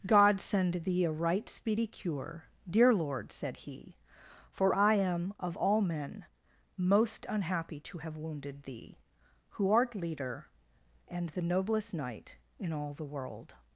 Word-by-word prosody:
"God 205 Hz, 0 st, +8 dB
send 185 Hz, -3 st, +1 dB
thee 180 Hz, +1 st, 0 dB
a 165 Hz, -, +2 dB
right 170 Hz, +7 st, 0 dB
speedy 225 Hz, 0 st, -1 dB
cure, 165 Hz, -5 st, -6 dB, 0.2 s
dear 240 Hz, +7 st, +7 dB
lord," 145 Hz, -, -2 dB
said -, -, -6 dB
he; -, -, -13 dB, 0.5 s
"for 190 Hz, 0 st, +3 dB
I 210 Hz, +2 st, +6 dB
am 185 Hz, -1 st, 0 dB
of 180 Hz, -2 st, -4 dB
all 210 Hz, +2 st, +3 dB
men 160 Hz, -7 st, -3 dB, 0.5 s
most 200 Hz, +5 st, +3 dB
unhappy 175 Hz, -6 st, -2 dB
to 170 Hz, +2 st, -10 dB
have 160 Hz, 0 st, -7 dB
wounded 145 Hz, -3 st, -8 dB
thee, 130 Hz, -4 st, -12 dB, 0.5 s
who 195 Hz, -1 st, +1 dB
art 240 Hz, +3 st, +5 dB
leader, 155 Hz, -, -5 dB, 0.6 s
and 175 Hz, -1 st, -4 dB
the 180 Hz, +4 st, -4 dB
noblest 195 Hz, +5 st, 0 dB
knight 125 Hz, -, -7 dB, 0.2 s
in 165 Hz, -, -4 dB
all 150 Hz, -1 st, -4 dB
the 150 Hz, -, -8 dB
world." 140 Hz, -, -8 dB
175 Hz, 150 wpm, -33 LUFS, 155-200 Hz, 0.6 s, God